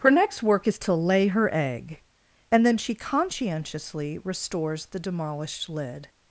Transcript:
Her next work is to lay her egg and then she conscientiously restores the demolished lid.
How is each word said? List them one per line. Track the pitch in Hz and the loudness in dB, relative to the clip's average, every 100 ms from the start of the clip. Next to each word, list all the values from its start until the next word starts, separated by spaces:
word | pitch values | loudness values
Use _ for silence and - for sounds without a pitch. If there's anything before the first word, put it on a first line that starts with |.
Her | 269 | 6
next | 277 403 - | 6 4 2
work | 214 202 220 | 2 2 2
is | - | -2
to | - | 0
lay | 165 170 190 196 | 2 4 4 4
her | 196 220 | 2 2
egg | 160 139 120 139 160 _ _ _ _ _ | 0 -2 -6 -10 -16 _ _ _ _ _
and | 226 | 4
then | 233 | 6
she | 226 - | 2 -2
conscientiously | 220 - 277 370 - 202 160 156 151 - 156 147 160 | -6 -2 -2 -2 -4 -4 -4 -6 -10 -10 -8 -6 -6
restores | 185 180 - 175 156 156 - | -6 -6 -6 -4 -2 -4 -8
the | 190 | -8
demolished | 185 175 156 147 151 - - | -6 -4 -4 -6 -8 -10 -8
lid. | 156 131 143 147 _ _ | -6 -8 -10 -16 _ _